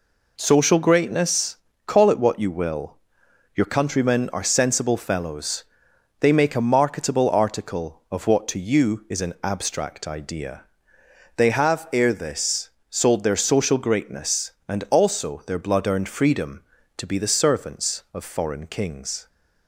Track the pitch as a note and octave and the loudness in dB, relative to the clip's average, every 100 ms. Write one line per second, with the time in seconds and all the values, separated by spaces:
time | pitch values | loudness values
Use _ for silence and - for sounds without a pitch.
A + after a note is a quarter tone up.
0 | _ _ _ - - D3 C#3+ E3+ D#3+ E3+ | _ _ _ -8 4 4 6 4 4 4
1 | E3+ F3+ E3+ - - - _ _ - G#3 | 2 -2 0 -2 -4 -10 _ _ 2 6
2 | G#3 B2+ A#2+ - G2+ E2+ E2+ D2+ C#2+ _ | 6 6 2 2 -4 -2 -4 -4 -8 _
3 | _ _ _ _ _ - - C#3+ C#3+ C#3 | _ _ _ _ _ -2 2 2 2 0
4 | B2 B2 B2 - - - B2+ - B2 A#2 | 2 2 0 -4 0 2 2 0 0 -2
5 | - F#2 E2+ D2+ - - - _ _ _ | -2 -4 -4 -8 -8 -10 -12 _ _ _
6 | _ _ C#3+ D3+ D3 C3 A#2+ C3 C#3+ - | _ _ 2 4 2 0 2 2 2 -2
7 | - C3 B2+ G#2 G#2+ - - F2+ D#2+ - | -2 0 2 2 0 -2 -8 -8 -8 -12
8 | _ F#2 - G#2+ - G2 F#2 D3 A#2+ A2 | _ -4 2 2 2 -8 0 2 2 -2
9 | _ F#2 F2+ - F#2+ F#2+ - - D2 - | _ -6 -6 -4 -4 -2 -4 -6 -8 -10
10 | - D#2 D2 D#2+ C#2 C2 _ _ _ _ | -10 -10 -8 -8 -8 -12 _ _ _ _
11 | _ _ _ - A#2 A2 D3+ D#3+ - B2 | _ _ _ 2 2 4 0 0 -2 0
12 | A#2+ G#2 D#2+ C#2+ - - - _ _ - | 2 0 -6 -6 -4 -4 -8 _ _ 0
13 | B2 A#2 G#2 G2 - C#3 - C3 A#2+ G#2 | 2 2 2 0 2 2 2 0 0 -2
14 | - C#2 - - - _ - G2+ G2+ D3+ | -2 -10 -6 -6 -6 _ -8 -8 2 2
15 | G3+ - B2 C#2+ - F#2 G2 G2 G2+ F#2+ | 2 0 -8 -10 -8 -6 0 0 0 -2
16 | F#2+ - C#3 C3+ D2+ C#2 _ _ _ - | -4 0 2 2 -4 -10 _ _ _ -14
17 | F#2+ G2 G2+ - D#3 B2+ D#2 - - - | -6 -4 -2 2 2 2 -4 -6 -6 -6
18 | _ F#2 - - D#2+ D2 E2 - F#2 C#2 | _ -14 -8 -6 -6 -6 -10 -6 -6 -8
19 | C2+ - - _ _ _ | -10 -12 -14 _ _ _